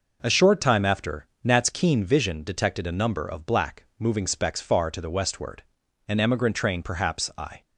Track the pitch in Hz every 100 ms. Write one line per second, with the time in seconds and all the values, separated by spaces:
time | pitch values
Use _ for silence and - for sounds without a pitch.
0 | _ _ 120 - 185 208 135 107 98 98
1 | - 78 - _ 120 123 - - 175 131
2 | 92 147 104 78 78 - 104 - 87 87
3 | 117 87 - 85 80 113 80 - _ _
4 | 113 107 90 - 85 - - 101 80 85
5 | 82 90 92 - - - _ _ _ _
6 | - 107 113 123 120 101 110 90 - 85
7 | 90 82 - - 78 - _